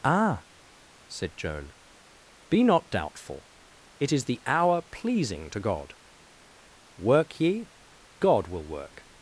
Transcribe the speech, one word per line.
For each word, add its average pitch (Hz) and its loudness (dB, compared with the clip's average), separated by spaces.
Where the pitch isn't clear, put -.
"Ah!" 185 2
said - -8
Joan, 76 -8
"be 214 4
not 196 4
doubtful; 73 -8
it 143 -2
is 139 0
the 123 -4
hour 170 2
pleasing 127 -4
to 104 -6
God; 90 -4
work 135 2
ye, 190 0
God 131 4
will 85 -8
work." 73 -12